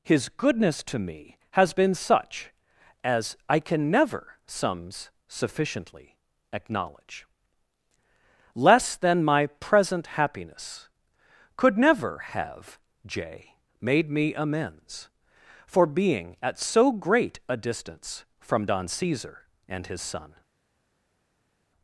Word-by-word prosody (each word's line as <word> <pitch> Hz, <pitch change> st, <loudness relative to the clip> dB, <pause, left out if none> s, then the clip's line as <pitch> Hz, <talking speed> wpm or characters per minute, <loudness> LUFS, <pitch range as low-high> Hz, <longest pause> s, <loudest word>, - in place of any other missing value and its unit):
His 150 Hz, -, +2 dB
goodness 225 Hz, -, +1 dB
to -, -, -6 dB
me 85 Hz, -6 st, -11 dB
has 190 Hz, -4 st, +4 dB
been 190 Hz, +2 st, +3 dB
such 170 Hz, -, 0 dB, 0.5 s
as 115 Hz, -2 st, -1 dB
I 150 Hz, -, +3 dB
can 155 Hz, -3 st, -2 dB
never; 310 Hz, -, +1 dB
sums 90 Hz, 0 st, -6 dB, 0.2 s
sufficiently -, -, -7 dB, 0.3 s
acknowledge. -, -, -8 dB, 1.3 s
Less 230 Hz, -, +6 dB
than 175 Hz, -2 st, +2 dB
my 145 Hz, -1 st, +4 dB
present 175 Hz, +3 st, +1 dB
happiness 100 Hz, -, -5 dB, 0.7 s
could 260 Hz, -4 st, +4 dB
never 310 Hz, +6 st, +4 dB
have -, -, -9 dB, 0.3 s
j -, -, -10 dB, 0.3 s
made 150 Hz, +4 st, +2 dB
me 150 Hz, +1 st, 0 dB
amends 150 Hz, -, -6 dB, 0.6 s
for 180 Hz, -2 st, +4 dB
being 150 Hz, -, -2 dB
at 130 Hz, -, -4 dB
so 240 Hz, +5 st, +4 dB
great 220 Hz, +2 st, 0 dB
a 125 Hz, -, -2 dB
distance 110 Hz, -8 st, -9 dB
from 110 Hz, -4 st, -2 dB
Don 95 Hz, -2 st, -2 dB
Caesar 160 Hz, -, -5 dB, 0.2 s
and 95 Hz, -1 st, -10 dB
his -, -, -9 dB
son. -, -, -9 dB
150 Hz, 105 wpm, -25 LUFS, 115-185 Hz, 1.3 s, Less